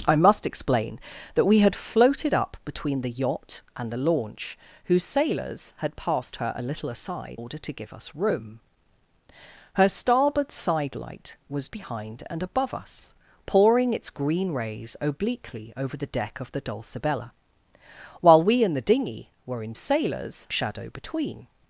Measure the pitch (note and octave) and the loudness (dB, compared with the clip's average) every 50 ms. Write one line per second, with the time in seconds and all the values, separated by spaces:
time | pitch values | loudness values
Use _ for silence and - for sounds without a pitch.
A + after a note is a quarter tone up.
0 | - - D#3+ D3+ E3+ G3 G#3+ - - - - - - - B2+ A#2 G#2+ A#2 A2 - | 4 4 4 6 6 6 6 4 0 0 -2 0 2 2 0 0 0 -4 -8 -14
1 | - - - - - - - - C3+ F#3+ G#3+ G#3+ G3+ G3+ F#3+ - - - - A3 | -16 -18 -16 -18 -18 -4 0 2 4 6 6 6 6 4 4 0 -12 -2 4 6
2 | A#3+ C4+ C#4 - - D4+ F#3 C3 A2+ - - - _ D3 - - - D3 C#3 C3+ | 6 6 6 2 -2 0 0 0 0 -2 -8 -14 _ -12 -10 -6 -4 -2 -2 -2
3 | B2 B2 A#2 B2+ C3 B2 D3+ - - - - - _ _ _ - B2 A2+ A#2 B2 | -4 -4 -4 -2 -2 -2 -2 -4 -6 -10 -10 -10 _ _ _ -8 -8 -6 -4 -2
4 | C3+ D#3+ E3+ C#3+ A2 G#2+ A2+ - - - - _ - - - - _ - F3 F3+ | 0 2 2 0 -2 -4 -8 -10 -12 -12 -12 _ -20 -20 -20 -20 _ 2 2 4
5 | - - - C#4 D#4 D4+ F#3+ B2 B1+ C2 A2+ - - - - - - D3 - - | 4 2 2 2 0 0 -2 -4 -4 -6 -4 -2 -2 -2 -4 -4 -6 -6 -6 -4
6 | - - D#3 C3 B2 - - - B2 A#2 - - B2 B2 D#3 - - C3+ A#2+ - | -2 -2 0 0 -2 -4 -4 -4 -6 -4 -4 -4 -6 -6 -6 -6 -6 -4 -4 -4
7 | - - F3+ D3 A#2+ - B2 - A#2 A#2+ - D#3 - - C#3 - A2+ - G#2 G#2+ | -4 -4 -6 -8 -10 -12 -12 -12 -12 -10 -8 -8 -6 -8 -6 -8 -12 -12 -12 -12
8 | - - - C#3+ F3 - G3+ B2 A2+ G#2+ A2 A2+ _ _ _ _ _ _ _ _ | -12 -12 -6 -2 0 0 0 -2 -6 -12 -18 -20 _ _ _ _ _ _ _ _
9 | _ _ _ _ _ - - - - - - - - _ _ - F#3+ G3 - - | _ _ _ _ _ -20 -20 -20 -20 -20 -20 -20 -20 _ _ 4 4 6 4 4
10 | - - A#3+ B3+ C#4 D4 C#4+ D4 C#4+ - - - - F#3 E3 D#3 D3 C#3 - - | 4 4 4 4 4 2 2 0 -2 0 0 0 2 0 0 0 -2 -4 -6 -8
11 | A#1 - - - _ - - _ _ _ C#3 C#3+ C3 - - - - - A#2+ A2 | -10 -10 -14 -12 _ -12 -12 _ _ _ -4 -4 -4 -4 -6 -12 -10 -8 -8 -8
12 | G#2+ A2 A2 A#2+ - - E3+ D#3+ F3+ F3+ _ C4 C4+ - - - F#3 - - - | -8 -10 -12 -12 -12 -10 -6 -6 -6 -2 _ -2 -2 -2 -6 -10 -8 -4 -2 -2
13 | - - _ _ _ _ _ _ _ - - F#3+ G3+ A3 A#3 B3 B3+ B3 A3+ - | -2 -4 _ _ _ _ _ _ _ 2 4 6 6 6 6 4 2 0 -2 -2
14 | - - _ - C#3+ D3 D#3+ F3+ F#3+ F#3 D#3 B2+ A2+ A2 G#2+ A2 A2+ A#2 - - | -4 -6 _ -2 -2 0 0 0 -2 -2 -2 -4 -4 -4 -6 -6 -4 -4 -4 -2
15 | C#3+ D3+ C#3+ _ G3 A3+ B3 - - - - A2+ G#2+ A2+ - - C3+ C3 - C#3 | -2 -2 -2 _ -4 -4 -4 -6 -10 -12 -12 -12 -12 -12 -8 -6 -6 -6 -6 -8
16 | D3 C3+ - B2 G#2 G2+ - - B2 - - C#3+ - B2 G#2+ G#2+ - - - B2 | -8 -6 -4 -4 -4 -4 -8 -12 -12 -8 -8 -6 -6 -6 -8 -6 -6 -6 -6 -2
17 | - D3+ D3 A#2 A2 A#2+ _ _ _ _ _ _ _ _ _ _ _ - - - | -2 -2 -2 -2 -6 -10 _ _ _ _ _ _ _ _ _ _ _ -20 -20 -20
18 | - - - - - E3+ D#3+ D#3+ E3 G3 A#3+ B3+ A#3 F#3 D#3 C3+ A#2 - A3+ C4+ | -20 -20 -14 4 8 10 10 10 8 4 4 4 4 2 2 0 4 4 4 4
19 | B3 C#3+ A2 A2 A2+ _ _ _ _ B2+ B2 A#2 A2 A2+ A2 - - - C#4 D#4+ | 2 -4 -8 -10 -14 _ _ _ _ -8 -6 -6 -6 -4 -2 -2 0 2 2 0
20 | D4 D#3+ B2 B1+ - A2+ - - - _ - - C3 G#2+ - G#2+ G#2+ A2+ _ - | 0 -2 -4 -4 -4 -2 -2 -2 -2 _ -4 -4 -4 -4 -6 -8 -12 -12 _ -12
21 | - - - D#4+ D4+ A3 G#2+ A2+ A#2+ _ _ _ _ | -12 -6 -6 -4 -4 -4 -6 -10 -16 _ _ _ _